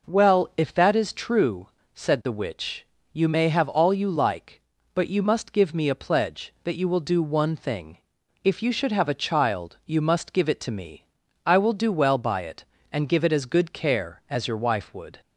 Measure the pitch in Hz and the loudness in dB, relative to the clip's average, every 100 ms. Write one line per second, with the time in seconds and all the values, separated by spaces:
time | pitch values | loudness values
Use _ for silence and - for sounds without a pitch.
0 | - 185 202 185 - - 160 - 185 214 | 0 4 6 4 2 -2 -2 2 4 2
1 | 214 - - 233 131 92 95 _ _ - | -2 -8 -2 2 2 -2 -14 _ _ -8
2 | - 139 127 107 90 - - - _ _ | -2 0 -2 -4 -6 -6 -10 -10 _ _
3 | _ 151 160 160 160 165 143 151 175 196 | _ -2 0 2 2 2 2 2 2 2
4 | 202 160 117 85 - - _ _ _ - | -2 0 0 -2 -12 -20 _ _ _ -4
5 | - 202 202 220 - 208 185 165 147 131 | -2 0 0 -2 -2 0 0 2 0 -2
6 | - 151 98 76 - _ - 170 185 180 | 0 0 0 -6 -18 _ -8 -4 -2 -2
7 | 143 175 156 151 156 156 - 104 78 85 | 0 -2 0 0 0 -2 -4 -6 -8 -20
8 | _ _ _ _ 196 - 233 233 262 208 | _ _ _ _ -2 0 -4 -2 -2 0
9 | 156 143 - 151 127 95 85 - - 156 | 0 -2 0 2 2 0 -8 -16 -4 -2
10 | 156 170 - 185 151 - - 104 82 76 | 0 0 0 -2 0 -2 -4 -8 -10 -16
11 | _ _ _ _ 156 185 214 208 226 170 | _ _ _ _ 2 2 2 0 -2 2
12 | 139 135 117 98 85 - _ _ _ 151 | 2 2 0 -4 -6 -14 _ _ _ -4
13 | 139 165 165 151 127 170 170 - 156 117 | 0 0 2 0 0 0 0 -4 0 0
14 | 85 - _ 131 120 110 117 107 - 95 | -2 -14 _ -6 -4 -2 0 -2 -4 -14
15 | 82 - _ | -14 -18 _